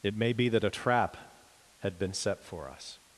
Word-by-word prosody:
It 100 0 0
may 115 +2 +2
be 125 +1 +3
that 115 -2 +3
a 105 - +4
trap 120 +4 +2 0.6
had 95 -3 -5
been 95 -1 -2
set 95 - -2
for - - -11
us. - - -13
110 Hz, 210 wpm, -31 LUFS, 100-120 Hz, 0.6 s, a